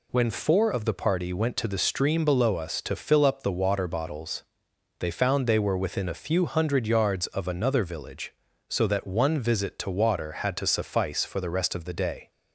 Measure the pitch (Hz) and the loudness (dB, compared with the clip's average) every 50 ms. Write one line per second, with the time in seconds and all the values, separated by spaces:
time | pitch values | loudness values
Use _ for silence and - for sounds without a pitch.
0 | _ _ - 123 120 117 - - - - 160 202 226 220 151 120 104 113 101 - | _ _ 0 2 2 2 0 -2 2 4 4 4 4 2 0 0 0 -2 -2 0
1 | - 107 98 90 90 90 90 90 110 123 120 - - 104 95 92 - - - - | 0 0 2 2 0 -2 0 0 0 0 0 -2 -2 -2 -2 -2 -2 -2 0 0
2 | 135 147 156 165 156 147 143 127 123 113 98 82 80 82 - - - - 98 - | 2 2 2 2 2 2 4 4 4 2 2 0 -4 -6 -6 -8 -4 -4 -6 -6
3 | - - 151 151 147 135 131 - - 101 90 90 92 95 101 95 92 85 87 80 | 2 4 4 6 6 4 2 2 -2 -2 0 2 2 0 2 0 -2 -2 -2 -4
4 | 80 82 78 78 80 82 - - _ _ _ _ _ _ _ _ _ _ _ _ | -4 -4 -6 -8 -8 -8 -10 -10 _ _ _ _ _ _ _ _ _ _ _ _
5 | 92 87 - - 127 127 139 139 131 117 110 110 104 101 95 92 95 90 - 104 | -4 -4 0 2 2 2 2 2 2 2 2 4 4 2 0 0 0 -2 -2 -2
6 | 95 90 82 - - - 156 180 180 123 - 160 160 147 143 135 113 107 113 113 | -2 -2 -4 -6 -2 0 2 2 2 2 0 0 0 2 0 0 2 2 2 2
7 | 110 104 98 90 - - - 101 85 90 90 87 104 131 139 127 95 80 85 78 | 2 2 0 -2 -4 -4 -4 -4 -2 -2 -2 0 0 0 2 0 0 0 -4 -8
8 | 65 69 69 - - - _ _ _ _ _ _ _ _ - - 117 98 101 98 | -8 -10 -10 -12 -12 -14 _ _ _ _ _ _ _ _ -2 0 2 2 2 -2
9 | - 95 92 107 127 147 160 147 110 117 117 95 98 92 - - - 101 90 92 | -2 -2 0 2 2 2 2 0 2 2 0 2 0 -4 -6 -6 -6 -4 0 2
10 | 110 113 98 82 78 78 78 - - 101 87 - - 87 - - 82 - - 113 | 2 2 2 0 -4 -6 -6 -4 -4 -4 -2 -2 -4 -2 -2 -4 -4 -2 -2 -2
11 | 98 78 73 - - - - 98 90 87 85 92 90 - - 90 80 87 87 - | -2 0 -4 -6 -6 -4 -4 -4 -4 -2 -2 -2 -2 -2 -4 -4 -6 -6 -4 -2
12 | - - 71 64 - _ _ _ _ _ | -2 -2 -2 -6 -14 _ _ _ _ _